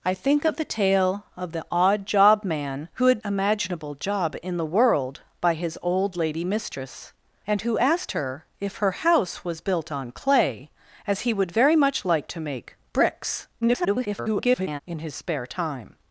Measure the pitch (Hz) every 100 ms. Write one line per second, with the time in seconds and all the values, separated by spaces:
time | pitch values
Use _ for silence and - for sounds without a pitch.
0 | 185 185 277 294 320 302 311 - 196 196
1 | 185 202 - - 180 165 - 175 185 208
2 | 196 202 202 214 196 151 143 135 160 -
3 | 254 240 202 202 196 214 - 175 151 143
4 | 190 202 165 - 185 175 160 180 247 160
5 | 131 - _ _ 175 160 170 160 180 185
6 | 196 175 160 156 175 214 - - 131 -
7 | - _ _ _ - 208 233 233 262 339
8 | - 180 135 139 _ _ 196 - 202 180
9 | 330 330 180 - 180 165 - 180 - 143
10 | 123 - - 277 160 107 147 _ _ -
11 | - 196 247 202 180 220 277 320 277 -
12 | 185 160 - 170 156 131 - _ _ -
13 | 233 - - - - _ 233 240 359 277
14 | 226 202 233 214 247 254 185 147 - 165
15 | 156 - - 147 123 - 160 135 104 -
16 | _